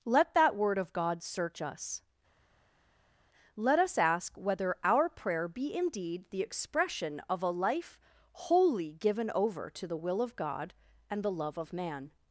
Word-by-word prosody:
Let 275 +8 +5
that 320 -3 +7
word 205 -1 +2
of 185 -4 -4
God 170 -1 -1
search 170 0 -4
us. - - -6 1.5
Let 260 +9 +4
us 365 0 +3
ask 165 +1 +3
whether 190 -2 -1
our 315 +4 +5
prayer 175 - -2
be 260 - -5
indeed 190 - -3
the 390 - -2
expression 335 - -2
of 185 0 -1
a 180 - +2
life 195 - -2 0.3
wholly 345 - +3
given 210 +7 0
over 210 +2 -1
to 185 - -8
the 170 -1 -4
will 180 +6 -2
of 245 -1 -2
God - - -5 0.3
and 205 0 -3
the 205 - +1
love 155 -3 -4
of 165 -1 -7
man. 155 -6 -6
195 Hz, 160 wpm, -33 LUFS, 170-280 Hz, 1.5 s, that